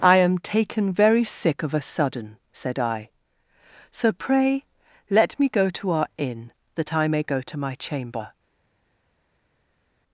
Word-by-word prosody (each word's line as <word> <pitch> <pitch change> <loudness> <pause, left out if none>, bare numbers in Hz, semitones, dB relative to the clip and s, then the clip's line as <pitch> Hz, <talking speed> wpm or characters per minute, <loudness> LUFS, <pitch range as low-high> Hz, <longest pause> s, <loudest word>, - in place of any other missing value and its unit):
'I 180 0 +9
am 180 0 +5
taken 210 +2 0
very 215 +5 +5
sick 165 -8 0
of 155 -2 -3
a 155 - +1
sudden', 125 -7 -3
said 125 +1 -5
I; 115 -3 -3 0.8
'so 230 -2 +2
pray 270 +7 +1 0.5
let 220 +7 +4
me 280 - +5
go 195 -7 +2
to 185 +1 -4
our 155 -2 +1
inn 120 -5 -6 0.2
that 160 -1 -3
I 155 -1 +2
may 155 -1 +1
go 140 -3 -2
to 130 +3 -9
my 135 -2 -4
chamber.' 120 -6 -7
155 Hz, 150 wpm, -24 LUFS, 130-205 Hz, 0.8 s, I